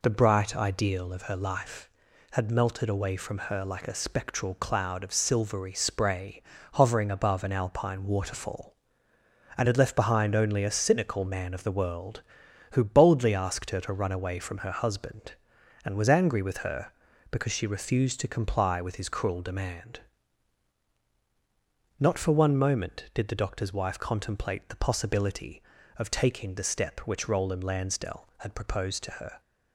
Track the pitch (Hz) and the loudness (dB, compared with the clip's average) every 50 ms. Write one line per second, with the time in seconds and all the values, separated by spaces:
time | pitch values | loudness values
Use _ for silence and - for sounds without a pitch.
0 | - 120 104 - 123 110 107 104 104 - - - 107 101 98 - 107 98 95 90 | 2 0 4 6 6 6 6 4 2 0 -2 -2 -2 -2 0 0 0 0 0 -2
1 | 90 87 92 92 - - 101 92 101 95 92 92 - - - - - _ _ _ | -4 -6 -8 -8 -6 -8 -6 -4 -4 -4 -4 -6 -8 -10 -14 -16 -16 _ _ _
2 | _ _ _ _ _ _ - - 117 107 117 120 120 117 - - 120 110 101 98 | _ _ _ _ _ _ -2 -2 0 2 2 4 2 2 2 -2 -2 -2 0 0
3 | 101 95 95 92 - - 104 98 - - 101 98 95 95 95 90 - 101 101 - | 0 -2 -2 -4 -6 -6 -6 -6 -4 -4 -4 -4 -4 -4 -6 -6 -6 -8 -6 -6
4 | - - - 117 - - - - - 95 92 _ - - 117 101 95 92 90 92 | -6 -4 -4 -4 -6 -4 -8 -6 -6 -6 -4 _ -4 -2 -2 -2 -2 -2 -6 -6
5 | 95 92 - - - - 127 117 110 104 - 98 95 92 92 - - - - - | -8 -4 -4 -2 0 0 0 0 0 -2 -4 -6 -6 -6 -4 -4 -4 -2 0 0
6 | 110 101 92 90 95 98 - - _ - - - - - - - 139 117 117 110 | 0 0 0 -2 -6 -12 -14 -18 _ -20 -20 -20 -20 -6 6 6 6 6 6 2
7 | 104 101 98 95 - 104 95 95 104 98 98 95 92 90 - - - 95 95 95 | 2 0 0 0 2 2 2 0 -2 -4 -2 -2 -4 -4 -4 -6 -6 -4 -6 -6
8 | 95 101 101 98 - - - - - - - - - - _ _ _ _ _ _ | -2 0 0 0 0 -4 -8 -10 -10 -10 -10 -10 -14 -18 _ _ _ _ _ _
9 | _ _ _ _ _ _ _ _ _ - - - 123 123 117 131 131 - - - | _ _ _ _ _ _ _ _ _ -12 -2 2 2 4 6 6 4 6 4 2
10 | 107 110 117 110 107 104 101 107 110 107 104 101 98 101 - - - - - 120 | 2 4 4 4 4 4 4 4 2 2 2 0 0 0 0 0 4 4 4 4
11 | 104 - - 101 95 95 95 95 92 90 92 90 - 107 92 98 92 87 85 85 | 2 -2 -2 -4 -2 -2 -2 -4 -4 -4 -6 -4 -4 -2 0 0 -2 -2 -4 -6
12 | 90 101 107 - _ _ - - - - - - - - - 131 117 101 - 143 | -10 -12 -14 -16 _ _ -20 -20 -20 -20 -20 -20 -20 -2 0 0 0 6 8 10
13 | 156 175 165 131 123 113 101 95 95 92 - - - - - 92 - - 98 95 | 10 10 8 6 4 2 2 2 -2 -2 -4 -6 -6 -4 -4 -4 -4 -4 -4 -2
14 | 101 92 95 92 95 90 90 87 - - 101 98 - 98 95 - - 113 101 98 | -2 -2 -2 -2 -2 -4 -4 -6 -6 -8 -8 -6 -6 -6 -4 -2 -2 -2 -2 -4
15 | - - - 107 - - - _ _ _ _ _ _ - - - - - 98 104 | -8 -12 -14 -14 -18 -18 -20 _ _ _ _ _ _ -20 -20 -10 -8 -4 -2 2
16 | 107 120 143 175 185 165 127 104 95 95 87 - - 85 73 62 - - _ _ | 6 6 6 6 6 4 2 2 0 -2 -4 -4 -6 -6 -6 -6 -8 -12 _ _
17 | _ _ _ _ _ - - - - 113 - - - 101 101 - - - 127 127 | _ _ _ _ _ -8 -6 -4 -4 -2 -2 -2 -2 -4 -4 -6 -2 0 2 2
18 | 131 127 - - - - - 123 110 - - - 101 92 90 87 87 90 - - | 2 2 0 -4 -6 -4 -2 -2 -2 0 2 4 4 4 2 0 -4 -6 -8 -8
19 | 92 - - - - 104 87 90 87 92 92 98 95 90 87 85 - 120 127 - | -8 -6 -4 -2 -2 -2 -2 -2 -6 -6 -6 -4 -6 -6 -8 -12 -14 -16 -18 -18
20 | - _ _ _ _ _ _ _ _ _ _ _ _ _ _ _ _ _ _ _ | -20 _ _ _ _ _ _ _ _ _ _ _ _ _ _ _ _ _ _ _
21 | _ _ _ _ _ _ _ _ _ _ _ _ _ _ _ _ _ _ _ _ | _ _ _ _ _ _ _ _ _ _ _ _ _ _ _ _ _ _ _ _
22 | 139 165 170 - - 165 151 151 156 147 143 135 135 139 139 113 87 85 - - | 2 2 2 2 0 2 6 6 6 6 6 6 4 4 4 2 0 -4 -6 -12
23 | - - _ - 113 - 107 101 104 95 - - 104 92 95 101 92 92 92 - | -18 -6 _ -4 -2 -2 0 -2 -2 -2 0 -4 -6 -4 -2 -2 -2 -2 -4 -6
24 | - - 113 104 - - 104 - - - 95 - - _ - _ - - 110 - | -4 -2 -2 -2 -2 -4 -4 -4 -4 -4 -4 -6 -8 _ -4 _ 0 0 0 0
25 | - 104 - 101 101 98 - - - - - - _ - - - - _ _ - | -2 0 0 0 0 0 -4 -6 -12 -14 -16 -18 _ -20 -20 -20 -20 _ _ -8
26 | 113 - - - - 127 - - - 98 92 101 92 - - - 101 - - - | -6 -4 0 2 2 0 0 -2 -10 -8 -6 -4 -4 -4 -2 -2 -4 -4 -4 -10
27 | - 117 98 - - - 107 95 95 95 92 92 92 95 95 95 95 92 - - | -6 -4 -4 -4 -2 0 0 0 0 0 -2 -4 -2 -2 -2 -2 -2 -4 -4 -6
28 | - - - - - _ _ - - 104 - - 104 - - 101 92 95 95 - | -6 -8 -10 -12 -14 _ _ -12 -12 -10 -8 -8 -6 -4 -2 -2 -2 -4 -6 -8
29 | - - - - - - - - _ _ _ _ _ _ | -10 -12 -12 -12 -12 -14 -14 -18 _ _ _ _ _ _